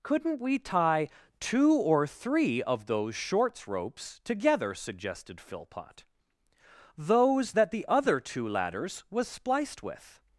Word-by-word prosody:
'Couldn't 310 -1 -1
we 265 +2 +1
tie 160 -7 +2 0.3
two 285 +7 +4
or 155 - +3
three 240 - 0
of 125 -4 -2
those 110 +1 -2
shorts 230 - -1
ropes - - -8
together?' 270 +6 +1
suggested 105 -6 -10
Philpot. - - -15 0.9
'Those 245 - +3
that 220 0 +4
the 220 -5 -5
other 250 - +3
two 120 -2 -6
ladders 105 - -4
was 240 +3 -2
spliced 270 +4 -3
with?' - - -13
220 Hz, 125 wpm, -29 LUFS, -, 0.9 s, two